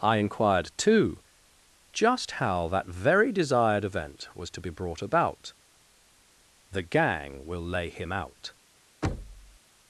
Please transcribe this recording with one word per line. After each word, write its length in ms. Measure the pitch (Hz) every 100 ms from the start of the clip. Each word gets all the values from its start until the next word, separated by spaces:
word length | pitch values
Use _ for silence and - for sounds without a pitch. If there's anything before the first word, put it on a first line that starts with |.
"I 120 | 104
inquired, 560 | 110 104 - 107 92 82 -
too, 440 | - 220 113 - _ _ _ _ _ _ _
just 380 | - 220 254 -
how 380 | - 120 90 85
that 180 | 95 98
very 440 | 87 110 190 254
desired 520 | 196 147 123 113 104
event 460 | 98 98 73 - -
was 140 | - 87
to 120 | -
be 100 | 90
brought 320 | 82 90 82
about." 500 | 101 165 120 - - _ _ _ _ _ _ _ _ _ _ _ _
"The 100 | 95
gang 640 | 82 147 156 82 69 69
will 160 | 73 87
lay 300 | 85 90 85
him 200 | - 85
out." 420 | 95 69 _ - _ _ _ _ _ - - - - - - _ _